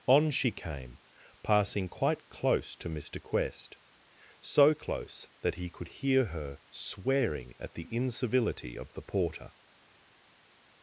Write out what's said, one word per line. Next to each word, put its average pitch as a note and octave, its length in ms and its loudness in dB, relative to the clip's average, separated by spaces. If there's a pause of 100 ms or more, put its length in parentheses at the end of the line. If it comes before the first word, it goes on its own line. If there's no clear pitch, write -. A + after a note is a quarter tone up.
On D3+ 240 6
she C3+ 200 0
came, C2 460 -8 (460)
passing G#2 440 2
quite - 420 -2
close - 460 0
to - 140 -6
Mister D#2 300 -4
Quest, - 580 -2 (640)
so D3 320 6
close - 560 -6 (120)
that F2+ 140 0
he F2+ 140 -4
could - 300 -8
hear C3 260 2
her D2+ 340 -6 (120)
swearing D#2 880 -2
at - 160 -8
the E2 200 -6
incivility A#2 800 0
of C2+ 160 -10
the - 100 -8
porter. E2+ 480 -2 (1300)